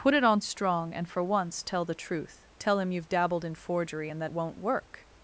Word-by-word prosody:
Put 275 +2 +7
it 290 - +6
on 215 -3 +7
strong 170 -4 0
and 170 0 -4
for 180 +1 -2
once 180 -2 +1
tell 180 -2 -1
the 165 - -2
truth. 165 -1 -7
Tell 200 -1 +3
him 185 -1 0
you've 175 -3 -4
dabbled 175 -1 +2
in 165 - -5
forgery 160 -2 -3
and 155 +1 -7
that 160 - -3
won't 165 0 -4
work!" 245 +7 -3
175 Hz, 230 wpm, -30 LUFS, 165-190 Hz, -, Put